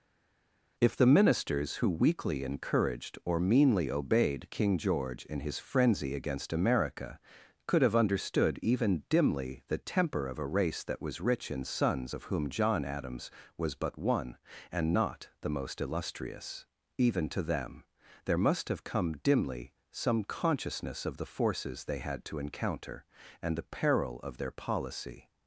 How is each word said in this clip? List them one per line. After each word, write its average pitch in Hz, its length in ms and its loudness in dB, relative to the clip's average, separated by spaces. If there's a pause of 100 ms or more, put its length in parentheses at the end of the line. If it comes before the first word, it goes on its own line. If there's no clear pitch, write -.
(800)
If 120 160 4
the 127 120 8
ministers 131 680 4
who 107 120 2
weakly 87 540 2
encouraged 69 800 -2
or 85 140 0
meanly 98 520 6
obeyed 73 600 0
King 101 260 2
George 73 480 -2
in 73 160 -4
his 73 180 -4
frenzy 95 560 2
against 69 380 -4
America 82 680 0 (480)
could 170 140 2
have 113 160 4
understood 98 640 2
even 107 480 2
dimly 71 600 0
the 78 100 -2
temper 104 500 -2
of 65 100 -6
a 73 80 -2
race 82 380 0
that - 160 -6
was 78 200 -6
rich 120 300 -2
in 67 140 -4
sons 71 500 0
of 67 120 -8
whom 78 240 0
John 107 360 0
Adams 65 460 -8 (260)
was 78 200 -2
but 76 200 -4
one 82 400 -2 (360)
and 85 240 2
not - 340 -2 (120)
the 87 80 -4
most 69 300 -4
illustrious 67 840 -6 (320)
even 98 320 2
to 95 120 -2
them, 71 420 -4 (420)
there 87 140 2
must 139 300 0
have 95 140 -4
come 87 300 0 (100)
dimly 69 500 0 (180)
some 113 320 -2
consciousness - 840 -4
of 71 120 -4
the 78 80 -4
forces - 600 -4
they 71 140 -4
had 69 240 -6
to - 140 -8
encounter, 71 680 -6 (380)
and 85 160 -2
the 80 60 -4
peril 78 580 -2
of 69 160 -8
their 65 140 -4
policy. 67 760 -6 (180)